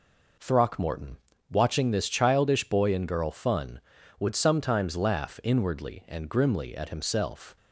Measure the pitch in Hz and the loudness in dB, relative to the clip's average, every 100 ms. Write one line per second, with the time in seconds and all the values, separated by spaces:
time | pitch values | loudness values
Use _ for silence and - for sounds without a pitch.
0 | _ _ _ _ - 127 120 - 85 - | _ _ _ _ 2 4 4 0 -2 -2
1 | 69 64 _ _ _ 101 120 - 127 101 | -8 -14 _ _ _ 2 4 2 2 0
2 | - - 123 139 143 139 - 101 101 92 | -2 2 4 4 2 0 2 2 2 2
3 | 87 85 78 - 127 95 67 62 _ - | -2 -2 -4 -2 -2 -2 -4 -12 _ -20
4 | - _ 104 - 156 156 131 110 92 82 | -20 _ -4 2 2 2 0 0 0 0
5 | 104 87 69 - 113 127 92 76 64 - | 0 0 -4 -6 0 0 0 -4 -8 -12
6 | - 85 78 117 143 90 64 - 76 80 | -10 -10 -4 0 0 0 -4 -8 -8 -6
7 | - 110 67 - - - _ | -4 -2 -4 -8 -20 -20 _